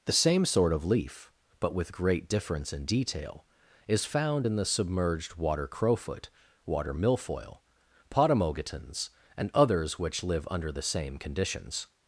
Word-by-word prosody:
The - - 0
same 180 +3 +7
sort 90 - +4
of 75 - -1
leaf, - - -1 0.3
but - - -1
with 85 -2 -3
great 90 -2 0
difference 85 -9 -2
in 70 0 -7
detail, 120 - -2 0.4
is 110 0 +3
found 150 -4 +1
in 110 -2 +1
the 100 -2 0
submerged 85 -2 0
Water 75 -4 -1
Crowfoot, 115 +7 -1 0.4
Water 70 0 -3
Milfoil, 120 - -1 0.5
Potamogetons, - - +1 0.3
and 100 - -3
others 85 - +4
which - - -2
live 85 -4 -2
under 85 -4 -4
the 70 -1 -7
same 70 0 -2
conditions. 70 -3 -4
90 Hz, 145 wpm, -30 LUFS, 75-110 Hz, 0.5 s, same